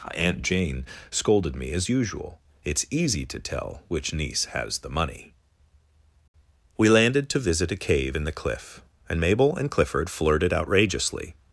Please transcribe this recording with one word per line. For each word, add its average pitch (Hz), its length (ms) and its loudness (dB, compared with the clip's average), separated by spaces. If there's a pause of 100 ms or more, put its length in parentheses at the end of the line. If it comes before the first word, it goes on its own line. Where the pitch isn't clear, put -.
(140)
Aunt 85 260 0
Jane 76 440 -2 (240)
scolded 98 460 2
me, 64 160 -8
as 90 180 -2
usual: 110 500 -2 (240)
it's - 280 -2
easy 131 340 0
to - 140 -12
tell - 480 -8
which 78 260 -4
niece 76 320 -2
has - 340 -6
the - 100 -12
money. 73 440 -6 (1400)
We 110 120 6
landed 120 400 6
to 147 100 0
visit 85 320 0
a 101 40 -2
cave 69 420 0
in 76 100 -2
the 76 80 -2
cliff, - 500 -8 (260)
and 82 120 -2
Mabel 107 360 4
and 143 140 -2
Clifford 73 400 0
flirted 78 420 2
outrageously. 95 800 0 (180)